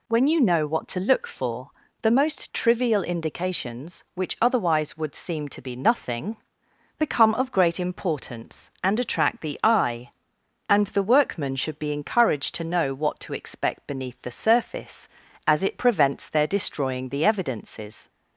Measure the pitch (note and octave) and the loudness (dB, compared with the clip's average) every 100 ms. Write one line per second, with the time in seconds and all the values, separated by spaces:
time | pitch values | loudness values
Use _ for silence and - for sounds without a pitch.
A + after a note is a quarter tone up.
0 | _ A3+ C4+ E4 G#3+ E3+ D3+ D3+ - F3+ | _ 2 4 4 4 4 2 -2 -2 -4
1 | G3+ - - - B2+ A#2 C3 _ _ _ | 2 0 0 -4 -4 -4 -10 _ _ _
2 | A3 A#3+ D4+ - - - A#3 A#3 B3 G#3 | 2 2 2 -2 -8 0 2 2 2 0
3 | - F3 D#3 - F#3 F3+ B2 A#2 D#3+ - | 0 -2 -2 -2 -4 -4 -6 -8 -10 -12
4 | _ - F#3 - A#3+ A#3+ F3+ D#3 D3+ - | _ -6 -6 0 2 2 2 2 0 -4
5 | D#3 - - D#3+ D3 - B2+ B2 D#3+ A#3+ | -6 -4 -4 -4 -4 -8 -8 0 2 2
6 | - A#2 F#3 A3 _ _ _ _ _ _ | -4 -4 -4 -8 _ _ _ _ _ _
7 | D#4 - A3+ - B3+ F#3+ F3 E3 F3+ - | -4 4 4 4 0 2 2 2 -4 -2
8 | F#3 D3 - A#2 - - - _ F#3+ G#3+ | -4 -4 -6 -10 -10 -12 -14 _ 0 0
9 | B3 - D3 - D3 - A3 G3+ C3 A#2+ | -2 0 0 0 -8 0 2 4 2 -4
10 | B2 _ _ _ _ _ - G#3 G3+ G3+ | -12 _ _ _ _ _ 2 2 4 0
11 | G3 C4+ D#4 - C#3 C3 - D3 D3+ D3 | 4 4 4 -2 -2 -2 -4 -2 -2 -2
12 | C#3+ A#3+ A3 D3 - - E3 F3 C#3 C3+ | 0 2 4 2 -4 -4 -2 0 0 0
13 | D3+ - - C#3+ - - C3+ - - C3+ | -2 -4 -8 -8 -6 -2 -4 -4 -8 -6
14 | C3 - B2 - A3 A#3 - - A#2 - | -6 -8 -8 -2 4 4 2 -10 -8 -12
15 | - - _ - - D3+ F#3+ - B3 F#3 | -12 -20 _ -4 0 2 0 2 0 4
16 | C#3 - - D#3 D3+ G3 - - C3+ B2+ | 2 2 -2 0 0 0 -2 -2 -2 -2
17 | B2+ C#3 E3+ G#3 D#3 A2+ - - G#2+ - | -4 0 0 0 -4 -6 -8 -10 -10 -12
18 | - _ _ | -18 _ _